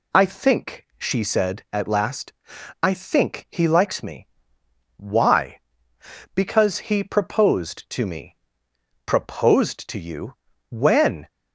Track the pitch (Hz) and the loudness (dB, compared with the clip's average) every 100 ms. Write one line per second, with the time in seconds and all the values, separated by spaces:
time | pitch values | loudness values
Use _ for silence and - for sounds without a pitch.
0 | _ 175 196 - 269 226 - - _ _ | _ 2 2 2 2 2 -2 -16 _ _
1 | - 123 107 107 92 95 _ 104 101 107 | -4 -2 0 0 0 -4 _ -4 0 0
2 | 107 135 - _ _ - - - 185 185 | 0 -6 -14 _ _ -20 -20 -4 -2 -2
3 | - 302 143 - _ - 165 165 202 - | 0 0 0 -4 _ 0 2 4 2 -4
4 | 98 71 _ _ _ _ _ _ _ - | -8 -12 _ _ _ _ _ _ _ -18
5 | 101 107 170 85 67 - _ _ _ _ | -2 2 4 4 0 -14 _ _ _ _
6 | - - - - 196 220 208 - - 208 | -20 -20 -6 -4 2 2 2 -2 -2 -2
7 | 196 - 180 - 208 104 82 - - - | 0 -2 0 2 2 2 -4 -12 -10 -6
8 | 104 80 64 _ _ _ _ _ _ _ | -4 -6 -12 _ _ _ _ _ _ _
9 | - - - - 117 226 190 - - 101 | -2 -2 -2 0 4 4 2 -6 -10 -10
10 | 85 76 107 - _ _ _ 110 139 254 | -8 -8 -10 -14 _ _ _ 0 2 4
11 | 170 82 78 _ _ | 2 -2 -14 _ _